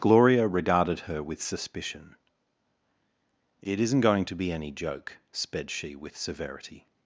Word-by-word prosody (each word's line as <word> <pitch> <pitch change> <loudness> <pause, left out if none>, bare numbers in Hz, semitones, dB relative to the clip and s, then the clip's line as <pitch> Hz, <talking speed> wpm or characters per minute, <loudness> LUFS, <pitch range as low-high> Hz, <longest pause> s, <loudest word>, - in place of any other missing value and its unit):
Gloria 115 +2 +8
regarded 90 -2 +2
her 75 -2 -6
with 75 +1 -8
suspicion. - - -6 1.5
"It 100 +1 -3
isn't 120 +4 +4
going 105 -5 +5
to 90 - -7
be 90 0 -2
any 80 -3 -6
joke," - - -8
sped - - -5
she 70 - -6
with 75 +1 -14
severity. - - -9
90 Hz, 135 wpm, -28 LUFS, 80-110 Hz, 1.5 s, Gloria